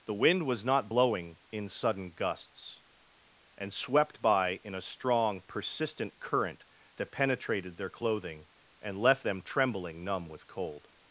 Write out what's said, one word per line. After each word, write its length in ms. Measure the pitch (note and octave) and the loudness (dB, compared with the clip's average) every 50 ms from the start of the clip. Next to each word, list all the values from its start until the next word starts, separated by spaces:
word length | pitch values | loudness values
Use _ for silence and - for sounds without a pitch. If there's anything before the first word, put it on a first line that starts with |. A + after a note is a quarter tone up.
| _ | _
The 80 | - G#2 | -4 0
wind 320 | G2+ B2+ D#3+ F3+ F#3+ E3 | 4 6 6 6 6 2
was 200 | C3+ B2+ G#2+ G2+ | 0 0 0 2
not 240 | B2+ C3+ C#3 G2+ | 2 2 2 2
blowing 520 | G2+ A2 A#2+ B2+ B2+ G#2+ F#2 F2 E2+ E2 - - - | 2 4 6 6 6 4 0 -2 -8 -12 -16 -14 -8
in 180 | - G#2+ G#2 G2 | -6 -6 -6 -6
sudden 440 | - - - A#2 G#2 G2 F#2+ F2+ | -6 0 0 0 0 0 -6 -10
gusts, 720 | F2 - G2+ F2+ E2 - - - - - - - - - - - - - - - - - - - - - _ - - | -6 -2 -2 0 0 -2 -8 -16 -16 -16 -16 -16 -16 -18 -20 -20 -20 -20 -20 -20 -20 -20 -20 -20 -20 -20 _ -20 -12
and 160 | - G2+ G2+ | -10 -8 -6
swept 500 | - - - - B2+ D3 D3+ - - - | -4 -4 -2 4 4 4 4 2 -2 0
by 380 | - A2+ G#2 F#2+ F#2 F2+ F#2 G2+ | 4 4 6 6 4 2 0 -4
in 120 | - G#2 F#2+ | -6 -8 -8
a 60 | F#2+ | -6
strong, 600 | - - - - - B2+ A#2+ A#2 A2+ A2 G2+ F#2 | -6 -8 -12 -4 0 2 4 4 4 2 0 -2
persistent 800 | - - - G#2+ G2 - - - D#3 D3+ - - A2 G2 - - | -10 -8 -6 -6 -4 -4 -4 -4 -4 -4 -4 -6 -6 -6 -6 -12
current 460 | - - - C3 G#2+ F2 D2+ - - - - - - - - | -6 0 0 0 0 0 -4 -10 -18 -20 -20 -20 -20 -20 -8
that 140 | - G#2 - | -8 -8 -6
penetrated 680 | - - C#3 C3+ C3 B2 - - A2+ G2+ F2 F#2 E2+ | 0 0 2 2 2 -2 0 -2 -2 -2 -2 -6 -8
their 140 | F2+ G2 F#2 | -6 -8 -8
clothing 560 | - - A#2 A2+ A2 G#2+ F2 E2+ D#2+ D2+ D2+ - _ - - - - - | -6 -2 -2 0 0 0 -4 -8 -10 -12 -16 -20 _ -20 -20 -20 -20 -10
and 180 | - G#2 G2 G2 | -8 -6 -4 2
left 260 | A2 B2+ C3+ - - | 4 4 4 4 0
them 160 | A2 G2 F#2+ | -2 -2 -2
trembling 640 | F2 - - C#3+ C3+ B2+ G#2+ G2 F2 E2+ D#2+ E2 F2 | -6 -4 0 0 0 2 0 -2 -4 -6 -8 -8 -4
numb 240 | G2 G2 F#2 F2 D#2+ | -4 -4 -4 -4 -8
with 180 | D#2 D2+ - | -12 -14 -16
cold. 420 | - - G2 F#2 D#2+ D2 - - - - - - - | -12 -6 -6 -6 -6 -6 -12 -16 -20 -20 -20 -20 -20